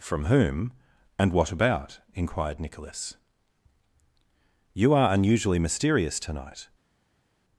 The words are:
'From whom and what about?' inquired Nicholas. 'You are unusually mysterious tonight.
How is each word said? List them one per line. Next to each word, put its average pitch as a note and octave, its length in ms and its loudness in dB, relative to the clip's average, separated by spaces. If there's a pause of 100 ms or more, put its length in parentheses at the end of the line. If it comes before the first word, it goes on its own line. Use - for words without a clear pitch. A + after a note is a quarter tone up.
'From D2+ 240 -4
whom G#2 480 2 (460)
and G2 120 4
what E2+ 200 2
about?' G#2 480 -2 (160)
inquired D#2 440 -4
Nicholas. - 580 -12 (1600)
'You A#2 200 4
are B2+ 200 4
unusually G2 460 2
mysterious E2+ 600 0
tonight. C#2 500 -12 (880)